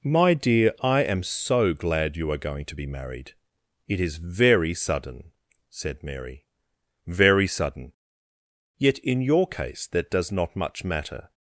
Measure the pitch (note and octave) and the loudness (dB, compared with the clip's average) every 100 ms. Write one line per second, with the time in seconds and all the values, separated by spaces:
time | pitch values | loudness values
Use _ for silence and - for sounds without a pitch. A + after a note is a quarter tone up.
0 | C#3+ D#3+ F3+ E3 B2+ A#2 A2 - B2+ C3+ | 2 4 4 4 4 4 4 2 0 2
1 | - F#2+ F2+ - - B2 G2+ D2 F2 D#2+ | 2 -2 -4 -8 0 2 2 0 0 0
2 | D#2 D#2+ D#2 D2 D#2 C#2+ D2 D2 C#2+ C#2 | -2 -2 -4 -2 -4 -6 -8 -10 -8 -8
3 | C2 B1+ C2+ _ _ _ _ _ - G2 | -10 -12 -14 _ _ _ _ _ -6 -2
4 | F2 D2+ F2 F2+ B2 A2 E2 E2+ - D2 | -2 -4 -10 2 4 4 2 -4 -4 -4
5 | C2+ B1 - _ _ _ _ - D#2 C2+ | -6 -16 -20 _ _ _ _ -10 -10 -8
6 | D2 C2+ B1+ C2 _ _ _ _ _ _ | -10 -10 -12 -16 _ _ _ _ _ _
7 | - F2 G2 G2 G2 - D2 C2+ C2 _ | -10 4 6 6 2 -2 -4 -6 -18 _
8 | _ _ _ _ _ _ _ _ C#3 C3+ | _ _ _ _ _ _ _ _ 0 2
9 | - B2+ B2+ D#3+ F3+ - B1+ - - F2 | -2 0 2 2 2 -4 -10 -10 -4 -4
10 | E2 F#2 E2+ F#2+ E2+ G2 E2 - F#2 D#2+ | 0 -2 0 -2 -2 -4 -6 -6 -6 -6
11 | - - - _ _ | -6 -14 -16 _ _